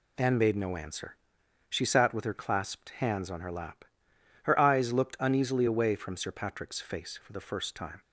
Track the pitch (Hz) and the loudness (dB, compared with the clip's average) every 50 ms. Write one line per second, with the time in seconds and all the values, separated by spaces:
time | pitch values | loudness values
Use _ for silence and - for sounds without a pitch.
0 | _ _ _ - 127 127 127 117 113 110 101 101 98 92 90 85 78 76 - - | _ _ _ 0 2 4 6 6 6 4 4 2 -2 -2 -4 -6 -8 -10 -12 -12
1 | - - - _ _ _ _ _ _ _ _ _ _ _ - - 127 - - 127 | -12 -12 -16 _ _ _ _ _ _ _ _ _ _ _ -4 -2 -2 4 4 4
2 | 123 120 - 110 - 110 101 - - - 107 98 98 - - _ _ - - - | 4 4 2 -2 -4 -4 -6 -4 -2 0 0 0 0 -4 -10 _ _ -20 -6 -4
3 | 135 117 104 98 92 90 92 82 82 90 87 87 85 80 - _ - _ _ _ | -2 0 0 -2 -4 -6 -8 -8 -8 -8 -8 -8 -10 -10 -14 _ -20 _ _ _
4 | _ _ _ _ _ _ _ _ _ - 151 - 143 143 139 131 127 120 120 123 | _ _ _ _ _ _ _ _ _ 2 4 6 6 6 6 4 2 2 2 0
5 | 135 - - - 135 131 131 135 135 123 135 127 123 117 113 113 117 110 104 - | 0 0 -2 -2 0 2 2 2 2 0 2 2 2 2 4 2 2 2 0 -2
6 | - - 92 - - 101 - - 104 98 - - 85 - - - - - - - | -4 -8 -8 -6 -6 -8 -6 -6 -8 -8 -6 -8 -12 -10 -10 -12 -8 -8 -8 -8
7 | - - - - _ - 104 98 - - 104 95 - - - - 92 78 80 92 | -8 -10 -16 -16 _ -12 -12 -12 -8 -6 -6 -6 -6 -8 -8 -10 -10 -10 -10 -16
8 | _ _ | _ _